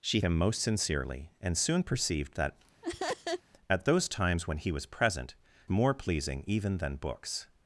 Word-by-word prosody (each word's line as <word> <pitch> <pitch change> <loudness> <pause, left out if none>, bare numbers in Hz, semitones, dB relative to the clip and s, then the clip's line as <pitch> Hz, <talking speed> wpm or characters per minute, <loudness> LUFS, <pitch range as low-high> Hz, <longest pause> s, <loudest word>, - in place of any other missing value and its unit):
She 110 - +3
him 85 -4 +2
most 110 +7 +3
sincerely, 80 - 0
and 90 -3 -1
soon 160 - +5
perceived 90 - -1
that, - - -1 1.1
at - - +2
those 175 +5 +5
times 90 -5 +1
when 80 - -2
he 75 - -2
was - - -5
present, 60 - 0 0.3
more 120 +9 +4
pleasing 70 - -3
even 100 -1 0
than 70 -4 -3
books. - - -5
90 Hz, 155 wpm, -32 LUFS, 75-110 Hz, 1.1 s, soon